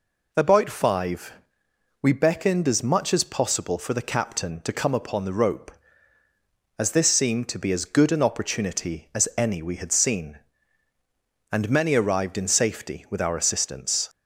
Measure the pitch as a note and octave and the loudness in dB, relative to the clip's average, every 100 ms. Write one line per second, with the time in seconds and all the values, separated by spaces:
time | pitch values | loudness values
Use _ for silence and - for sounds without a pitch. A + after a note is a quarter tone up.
0 | _ _ _ - D3+ G3+ A#3 - B2 F#2+ | _ _ _ 0 6 6 4 0 0 2
1 | F2+ F2 - - _ _ _ _ _ _ | -2 -4 -8 -20 _ _ _ _ _ _
2 | C#3 C3+ D#3+ E3 G3 F3+ D3+ A2 A#2 F3+ | 0 4 2 2 0 2 0 0 0 0
3 | - F3+ - - B2 - - F2+ - B2 | 0 -2 -2 -2 -2 -2 -2 -4 -2 -4
4 | - B2 - - F2+ E2 - - D3 B2 | -2 -2 -2 -6 -8 -6 -6 -2 -2 -2
5 | - G#2+ F#2+ F#2+ A2 C2 - - _ _ | -2 -4 -2 2 2 0 -12 -20 _ _
6 | _ _ _ _ _ _ _ - A2 D#3+ | _ _ _ _ _ _ _ -4 0 2
7 | D#3+ - B2+ A2+ A#2+ - G2 F#2 - - | 4 2 2 0 -4 -4 -2 -2 2 4
8 | D3+ D#3+ B2 - - - G2 - F2+ E2 | 4 4 2 0 -6 -2 -2 -4 -6 -8
9 | _ A2 - - A#2 F2 D#2+ F2 F2 - | _ -2 -2 0 0 -2 -6 -8 -2 0
10 | - G#2 D2+ C#2+ _ _ _ _ _ _ | 0 -2 -6 -16 _ _ _ _ _ _
11 | _ _ _ _ _ G#2+ G#2 C#3+ D#3+ C3 | _ _ _ _ _ -2 2 2 4 2
12 | G2+ F#2+ F#2+ G2+ F#2 - A#2 - - C#2+ | 2 0 -2 -4 0 2 2 -2 -12 -12
13 | - F#2+ E2+ E2 - - - C2+ C2 - | -8 -4 -2 0 -2 -2 -6 -6 -4 -4
14 | - _ | -4 _